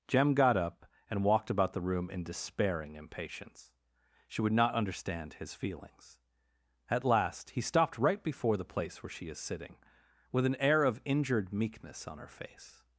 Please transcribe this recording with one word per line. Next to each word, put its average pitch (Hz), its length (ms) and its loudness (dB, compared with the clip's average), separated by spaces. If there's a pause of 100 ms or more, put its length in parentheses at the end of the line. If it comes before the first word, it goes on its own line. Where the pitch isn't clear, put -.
Jem 139 260 4
got 127 240 6
up, 87 280 -2 (240)
and 101 160 0
walked 104 240 4
about 98 240 2
the 92 80 -4
room 90 280 0
in 90 140 -6
despairing 85 720 -2
impatience. - 760 -12 (540)
She - 140 -4
would 107 120 4
not 117 200 4
understand 90 600 -4
his - 200 -10
feelings. - 680 -10 (680)
At 120 140 0
last 110 480 2
he 123 100 -4
stopped - 360 0
right 156 260 0
before 120 320 0
the 90 100 -4
place - 380 -8
where 95 60 -12
she - 180 -12
is 78 100 -10
sitting, - 400 -10 (540)
with 127 140 2
an 131 120 2
air 147 260 4
of 123 220 0
injured 127 460 0
meekness 104 560 -6
on 78 120 -12
her - 80 -14
face. - 560 -16 (160)